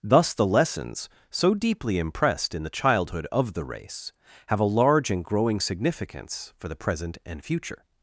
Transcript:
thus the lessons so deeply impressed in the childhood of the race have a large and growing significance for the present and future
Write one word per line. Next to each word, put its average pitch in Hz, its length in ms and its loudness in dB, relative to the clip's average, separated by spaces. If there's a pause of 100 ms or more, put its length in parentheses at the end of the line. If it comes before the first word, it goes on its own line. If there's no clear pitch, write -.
thus 127 300 6
the 107 140 2
lessons 92 640 0 (200)
so 185 240 2
deeply 202 460 0
impressed 82 560 -2
in 80 80 -4
the 78 80 -6
childhood 90 600 0
of 120 220 0
the 80 100 -4
race 57 480 -12 (360)
have 104 120 0
a 104 120 4
large 127 400 4
and 90 120 0
growing 107 360 0
significance - 1000 -6
for - 100 -10
the 76 80 -6
present 85 480 -4
and 82 220 -12
future - 400 -8 (200)